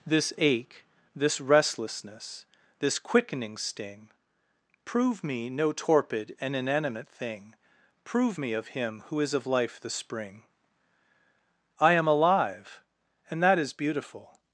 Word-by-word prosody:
This 155 -2 +2
ache, 135 -6 +1 0.3
this 150 +1 +1
restlessness, 145 -5 +1 0.3
this 140 -1 +1
quickening 135 - 0
sting, 105 +2 -7 0.8
Prove 240 -3 0
me 125 -6 -5
no 150 +4 0
torpid 145 -10 +1
and 135 0 -4
inanimate 135 -1 -2
thing, 110 -3 -10 0.5
Prove 240 -7 0
me 130 -6 -4
of 110 0 -4
Him 115 -5 -6
who 155 -2 -3
is 145 -1 0
of 135 -3 -2
life 125 -3 0
the - - -10
Spring. 110 -1 -7 1.4
I 155 +2 +8
am 165 -2 +4
alive! 160 +5 +3 0.5
and 160 +2 -5
that 185 0 +7
is 140 -4 -2
beautiful. 145 -1 -6
140 Hz, 130 wpm, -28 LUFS, 115-155 Hz, 1.4 s, I